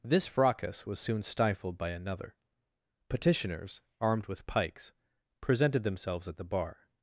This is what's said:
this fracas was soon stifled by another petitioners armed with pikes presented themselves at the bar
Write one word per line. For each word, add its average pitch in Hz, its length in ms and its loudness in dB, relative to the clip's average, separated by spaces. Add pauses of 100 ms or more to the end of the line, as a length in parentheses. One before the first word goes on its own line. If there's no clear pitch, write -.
this 156 220 4
fracas 123 600 0
was 101 160 -4
soon 110 220 0
stifled 95 540 0
by 85 120 -4
another 90 480 -8 (720)
petitioners 98 720 -2 (180)
armed 110 280 2
with 95 200 -8
pikes - 460 -2 (480)
presented 131 420 4
themselves 90 460 -4
at 82 80 -8
the 92 80 -10
bar 87 440 -4 (140)